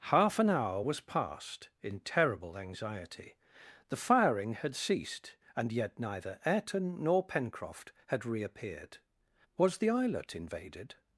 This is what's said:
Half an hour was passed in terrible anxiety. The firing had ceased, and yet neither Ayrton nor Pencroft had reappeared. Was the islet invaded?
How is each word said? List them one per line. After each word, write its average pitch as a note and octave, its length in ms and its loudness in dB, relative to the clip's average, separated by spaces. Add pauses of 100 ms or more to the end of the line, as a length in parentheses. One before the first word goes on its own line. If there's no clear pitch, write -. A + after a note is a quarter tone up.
Half G3 340 6
an A3 100 6
hour G#2 340 2
was C#3+ 200 -2
passed - 680 -6 (120)
in G2+ 180 -6
terrible F#2+ 580 0
anxiety. F#2+ 760 -10 (540)
The - 80 -4
firing A#2+ 560 4
had C3+ 220 -4
ceased, - 600 -4 (220)
and A#2 160 -2
yet A2+ 260 -2
neither G2 480 -6
Ayrton F3+ 560 0
nor F3 180 4
Pencroft A2+ 720 -6 (160)
had B2+ 180 -2
reappeared. G#2 760 -6 (580)
Was F3+ 220 4
the A3 100 2
islet A#3 480 -2
invaded? E2 580 -10 (220)